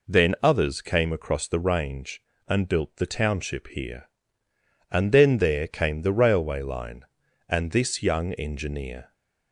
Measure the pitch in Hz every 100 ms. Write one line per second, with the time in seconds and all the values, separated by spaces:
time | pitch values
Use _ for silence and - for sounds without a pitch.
0 | - 92 85 - 147 127 73 - - 87
1 | 82 80 - 73 - 85 90 87 71 67
2 | 67 - _ _ - 98 90 85 76 -
3 | 92 - 110 98 - 65 - - 62 60
4 | - _ _ _ _ _ _ _ _ 90
5 | 101 135 143 123 87 73 80 - 78 76
6 | 92 101 120 98 78 71 69 64 58 62
7 | - _ _ _ _ 85 82 113 123 -
8 | 95 80 87 - 73 71 73 71 65 64
9 | - _ _ _ _